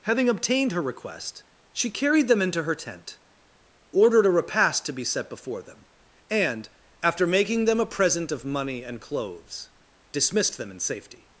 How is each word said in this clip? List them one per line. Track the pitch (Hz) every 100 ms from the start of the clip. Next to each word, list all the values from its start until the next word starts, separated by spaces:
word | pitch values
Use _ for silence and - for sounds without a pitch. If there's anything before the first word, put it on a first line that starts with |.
Having | - 226 247
obtained | 214 - 262 269
her | 175
request, | 135 - 101 80 - - _ _ _
she | - 233
carried | - 285 311 240
them | 220
into | 185 170
her | 156
tent, | 156 - 190 - - _ _ _ _ _ _ _
ordered | 190 226 226
a | 196
repast | 175 170 208 185 - -
to |
be | 127
set | 120 - 113
before | 120 - 107
them, | - - - _ _ _ _
and, | 214 165 113 107 _ _ _
after | 170 170 175
making | 185 190 226
them | 220 226
a |
present | 226 - 185 175 165
of | 139
money | 139 139 135 127
and | 123 120
clothes, | - 143 104 87 - - - _ _ _ _
dismissed | 147 - 208 - -
them | 107
in | 92
safety. | - 110 - - _ _